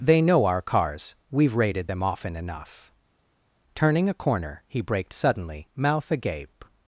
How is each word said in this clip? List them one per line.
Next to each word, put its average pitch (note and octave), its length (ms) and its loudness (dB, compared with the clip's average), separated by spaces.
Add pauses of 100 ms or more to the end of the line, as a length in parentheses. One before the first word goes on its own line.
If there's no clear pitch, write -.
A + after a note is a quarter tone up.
They D#3+ 160 6
know D#3+ 260 4
our F#2 180 0
cars; D#2 500 -2 (160)
we've C3+ 240 2
raided G2 360 0
them F#2 180 -4
often F2+ 320 -4
enough." E2 560 -12 (840)
Turning D#3 320 2
a F#3+ 60 -2
corner, F2 520 -2
he B2 140 -4
braked F#2+ 320 -4
suddenly, E2+ 640 -2
mouth C#3+ 340 -2
agape. F#2+ 540 -6 (220)